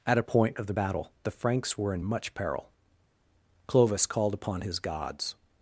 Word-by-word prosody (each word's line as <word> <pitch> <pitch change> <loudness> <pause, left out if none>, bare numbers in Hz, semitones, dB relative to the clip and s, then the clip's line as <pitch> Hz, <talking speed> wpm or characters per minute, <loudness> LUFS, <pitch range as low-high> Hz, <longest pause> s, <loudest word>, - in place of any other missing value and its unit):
At 125 0 +4
a 120 - +5
point 115 0 +3
of 120 -4 -5
the 105 - -3
battle 95 -2 -2
the - - -2
Franks 125 +3 0
were 100 -1 -1
in 90 -2 -4
much 110 +4 -3
peril. - - -4 1.0
Clovis 120 -6 +6
called 105 -2 0
upon 100 -2 -4
his 90 -3 -3
gods. 80 -4 -4
105 Hz, 180 wpm, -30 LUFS, 95-115 Hz, 1.0 s, Clovis